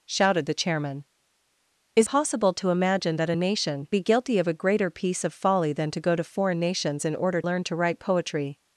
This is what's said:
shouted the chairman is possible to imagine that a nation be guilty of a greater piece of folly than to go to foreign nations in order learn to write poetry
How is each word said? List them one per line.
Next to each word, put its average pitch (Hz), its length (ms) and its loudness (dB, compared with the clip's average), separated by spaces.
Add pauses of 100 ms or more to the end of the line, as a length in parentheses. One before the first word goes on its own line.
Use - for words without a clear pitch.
shouted 190 420 2
the 156 60 -4
chairman 143 520 -4 (880)
is 220 120 6
possible 247 500 2
to 185 160 0
imagine 180 460 2
that 160 120 0
a 170 60 0
nation 165 560 -2
be 202 100 2
guilty 226 380 2
of 175 100 2
a 160 140 -4
greater 196 280 2
piece - 340 -4
of 165 100 -4
folly 180 400 0
than 156 180 -2
to 175 80 -6
go 170 160 0
to 165 80 -4
foreign 185 360 -2
nations 170 440 -2
in 156 120 -2
order 180 260 -2
learn 180 240 -2
to 170 100 -6
write 170 240 -2
poetry 160 600 -4 (160)